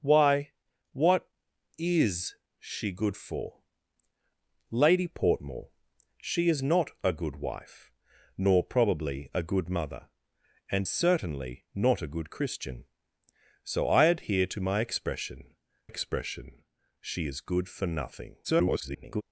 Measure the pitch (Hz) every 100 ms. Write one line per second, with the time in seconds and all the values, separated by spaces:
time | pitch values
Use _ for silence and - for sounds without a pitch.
0 | 135 151 147 143 143 _ _ _ _ 131
1 | 165 185 _ _ _ _ _ - 170 170
2 | 117 87 - - _ _ - - 104 90
3 | 107 90 - 76 52 _ _ _ _ _
4 | _ _ _ _ _ _ _ 117 151 180
5 | 180 - 90 78 71 60 52 _ _ _
6 | _ _ - - 175 147 135 175 156 -
7 | 95 78 82 69 71 50 50 - - _
8 | _ _ _ - 95 92 - 127 107 82
9 | 76 69 71 90 82 98 85 90 73 65
10 | - _ _ _ _ _ _ 98 98 -
11 | 175 180 90 71 64 62 _ 98 120 123
12 | 73 80 76 - 143 - 67 60 - _
13 | _ _ _ _ _ _ - - 67 101
14 | 160 165 - 95 92 - 92 101 117 -
15 | 78 67 - 67 - _ _ _ - -
16 | - 67 64 - - - _ _ _ _
17 | - - 71 67 - 90 90 - 90 80
18 | 64 - 55 52 - 160 - 71 - -
19 | 117 107 -